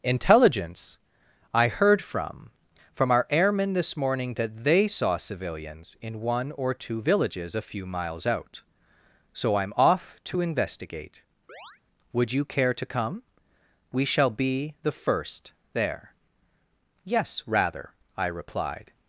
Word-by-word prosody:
Intelligence 125 Hz, -, +4 dB, 0.5 s
I 120 Hz, +1 st, +5 dB
heard 205 Hz, -, +5 dB
from -, -, -7 dB, 0.4 s
from 130 Hz, -2 st, +2 dB
our 120 Hz, 0 st, +5 dB
airmen 195 Hz, +5 st, +3 dB
this 175 Hz, -3 st, 0 dB
morning 130 Hz, -3 st, -1 dB
that 115 Hz, 0 st, -5 dB
they 185 Hz, +8 st, +5 dB
saw 205 Hz, -, +1 dB
civilians 80 Hz, -4 st, -7 dB
in 110 Hz, -1 st, -9 dB
one 120 Hz, +4 st, -2 dB
or 130 Hz, -3 st, -2 dB
two 115 Hz, -3 st, -6 dB
villages 100 Hz, -, 0 dB
a 110 Hz, -, -1 dB
few 100 Hz, -3 st, -9 dB
miles 85 Hz, -3 st, -5 dB
out -, -, -3 dB, 0.7 s
so 105 Hz, -, +1 dB
I'm 100 Hz, 0 st, -2 dB
off 180 Hz, 0 st, +4 dB
to 180 Hz, -, -2 dB
investigate. 165 Hz, -6 st, -3 dB, 0.9 s
Would 120 Hz, -1 st, +1 dB
you 140 Hz, +3 st, 0 dB
care 125 Hz, -3 st, +1 dB
to 130 Hz, -, -5 dB
come? 130 Hz, -, -4 dB, 0.7 s
We 130 Hz, +2 st, +1 dB
shall 140 Hz, -1 st, +4 dB
be 130 Hz, +5 st, -2 dB
the 150 Hz, -, +1 dB
first -, -, -3 dB, 0.2 s
there." -, -, -3 dB, 0.9 s
"Yes, -, -, 0 dB
rather," -, -, 0 dB, 0.2 s
I -, -, -1 dB
replied. -, -, -6 dB
125 Hz, 130 wpm, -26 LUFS, 110-150 Hz, 0.9 s, I